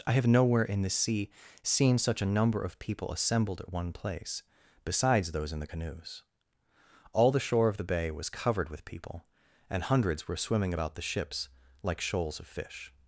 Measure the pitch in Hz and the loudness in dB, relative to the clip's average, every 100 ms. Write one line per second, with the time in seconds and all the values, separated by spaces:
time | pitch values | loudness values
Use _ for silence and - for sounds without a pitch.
0 | - 127 120 120 127 117 110 101 95 - | 2 2 6 6 6 4 2 0 0 -2
1 | - 107 101 - - - - - 135 123 | 0 -2 -4 -10 -20 -10 -4 4 4 4
2 | 120 113 98 104 113 113 90 - - 104 | 2 0 2 4 4 2 -4 -8 -8 -6
3 | - - - 117 104 87 - 87 87 - | -6 -2 0 2 0 -4 -6 -4 -4 -6
4 | 104 82 - - _ _ _ _ - - | -6 -6 -8 -12 _ _ _ _ -6 0
5 | 131 117 85 80 76 78 76 80 82 73 | 4 4 2 -4 -4 -6 -6 -6 -8 -10
6 | - - _ _ _ _ _ _ _ _ | -14 -18 _ _ _ _ _ _ _ _
7 | - - 120 135 - 117 113 98 87 87 | -4 4 4 4 2 4 4 2 -2 0
8 | 82 78 78 - 123 101 76 73 - 85 | 0 -4 -8 -2 -2 0 -2 -6 -12 -14
9 | - 82 _ _ _ _ _ 92 - 131 | -12 -14 _ _ _ _ _ -4 2 2
10 | 98 76 - 85 - 110 95 85 80 80 | 2 -2 -4 -6 0 0 0 -2 -4 -6
11 | - 101 82 - - - - - 92 85 | -6 -6 -6 -8 -10 -16 -20 -8 -6 -4
12 | - 95 80 - 82 - - - - _ | -2 -2 -2 -6 -10 -10 -10 -12 -16 _